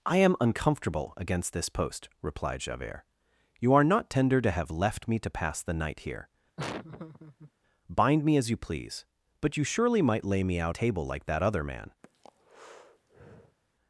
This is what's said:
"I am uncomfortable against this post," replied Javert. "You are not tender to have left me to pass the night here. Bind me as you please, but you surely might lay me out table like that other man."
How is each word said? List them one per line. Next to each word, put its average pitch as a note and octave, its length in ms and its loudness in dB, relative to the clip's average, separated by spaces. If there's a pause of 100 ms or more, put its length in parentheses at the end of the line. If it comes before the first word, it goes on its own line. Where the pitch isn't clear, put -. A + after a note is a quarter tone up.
"I E3+ 120 2
am F#3+ 240 6
uncomfortable G#2+ 720 0
against F2+ 380 -2
this E2+ 160 -4
post," - 400 -6 (140)
replied C#2 380 -4
Javert. B1 440 -8 (540)
"You B2+ 160 4
are C#3+ 80 8
not F#3 260 2
tender C3 320 4
to A2+ 80 2
have E2+ 220 -2
left F2+ 360 -2
me A2+ 120 0
to G2+ 100 -6
pass - 320 -4
the F2 140 -4
night D#2 240 -4
here. A1+ 280 -10 (1600)
Bind B2+ 380 4
me D#3 100 6
as B2 140 2
you A2+ 80 0
please, - 480 -8 (340)
but D3+ 160 -2
you D3+ 80 0
surely A#3 380 2
might A2 240 2
lay G2 180 0
me F#2 160 0
out E2+ 160 -2
table G#2 300 -2
like C2+ 220 -6
that D#2+ 160 0
other G2 200 0
man." C2 300 -10 (2000)